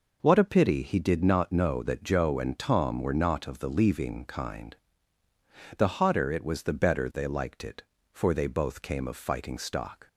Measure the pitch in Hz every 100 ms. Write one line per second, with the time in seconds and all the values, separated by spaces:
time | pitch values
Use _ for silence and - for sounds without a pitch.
0 | _ _ 147 185 196 190 135 69 - 95
1 | 82 85 92 92 87 87 87 64 60 62
2 | - 92 80 67 64 65 - 107 69 62
3 | 64 73 85 73 - 69 67 76 110 78
4 | 64 57 65 - 60 53 55 - _ _
5 | _ _ _ _ _ - - - 98 -
6 | 190 120 67 80 71 80 - 71 90 76
7 | 64 73 71 71 64 _ 55 - _ _
8 | _ - 98 78 71 65 71 - - 69
9 | 64 64 - 65 62 65 - 71 52 -
10 | -